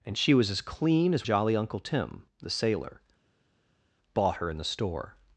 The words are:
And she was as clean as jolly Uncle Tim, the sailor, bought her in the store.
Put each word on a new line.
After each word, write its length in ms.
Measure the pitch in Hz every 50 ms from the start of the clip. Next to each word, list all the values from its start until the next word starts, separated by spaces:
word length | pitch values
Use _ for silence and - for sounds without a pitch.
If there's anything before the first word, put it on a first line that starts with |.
| _
And 120 | 104 101
she 160 | - - 156 143
was 160 | 127 113 101
as 120 | 101 -
clean 520 | - - - - 151 165 160 160 170 180 175
as 120 | 135
jolly 340 | - 120 107 101 107 110 113
Uncle 240 | 107 110 110 - 98
Tim, 460 | - - 160 135 85 58 - - - _ _ _
the 100 | - -
sailor, 520 | - - - 113 107 82 67 - - - _ _ _ _ _ _ _ _ _ _ _ _ _ _ _ _ _ _ _ _ _ _ _
bought 240 | 113 98 92 -
her 120 | - 87 85
in 80 | 80
the 60 | 78 78
store. 540 | - - - 117 92 82 76 - - - _ _ _ _